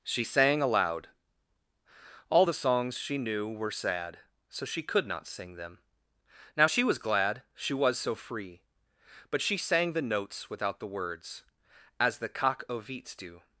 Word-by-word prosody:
She 120 - -1
sang 140 +4 +5
aloud. 95 -10 +2 1.2
All 175 +3 +8
the 170 -2 0
songs 125 -3 +1
she 140 - -3
knew 110 -4 -2
were 110 -1 -4
sad, 85 -4 -3 0.3
so - - -7
she - - -3
could - - +1
not - - -6
sing 90 -1 -11
them 85 0 -11 0.8
now, 155 - +10
she 245 +10 +5
was 250 - +3
glad, 110 +3 +1
she 140 - -3
was 130 -3 +3
so - - -1
free; 100 -7 -10 0.7
but - - 0
she 200 -2 +2
sang 170 -1 +2
the 165 - 0
notes 105 -7 -4
without 100 0 -4
the - - -7
words, 85 -4 -7 0.6
as - - +4
the - - -6
cock 135 0 0
o 120 -2 -5
veets 125 +4 -10
do. 85 -2 -14
115 Hz, 170 wpm, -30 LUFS, 100-140 Hz, 1.2 s, now